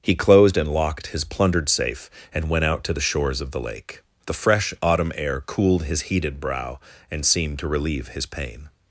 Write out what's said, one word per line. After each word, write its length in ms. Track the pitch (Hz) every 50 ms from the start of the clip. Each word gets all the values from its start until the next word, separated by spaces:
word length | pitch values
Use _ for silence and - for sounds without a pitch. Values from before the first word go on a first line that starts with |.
| _
He 120 | - 95
closed 420 | - - - 98 101 104 101 92
and 140 | 92 76 76
locked 360 | 73 78 78 78 76 - -
his 160 | - - - -
plundered 460 | - - - 98 92 87 87 76 71
safe, 400 | - - 62 62 58 - - - - - - - -
and 160 | 76 78 78
went 160 | 82 80 80
out 180 | 78 80 80 -
to 80 | - 82
the 140 | 71 -
shores 320 | - - 76 71 69 67 65
of 120 | 71 65
the 80 | - 65
lake. 420 | 60 58 55 52 - - - - _ _ _ _ _
The 80 | - 95
fresh 400 | - - 113 107 107 101 - - _
autumn 320 | - 85 85 82 82 82 -
air 260 | - 76 71 69 69
cooled 420 | - - - - 101 92 92 87 78
his 200 | 71 87 - -
heated 360 | - 92 90 76 76 71 71
brow 400 | 69 67 65 64 64 64 64 - _ - - - _ _
and 140 | 76 76 71
seemed 340 | - - 87 80 76 71 71
to 80 | -
relieve 420 | 76 73 73 73 82 76 65 62 -
his 160 | - - -
pain. 440 | - - 76 71 58 55 58 73 76 _ _ _ _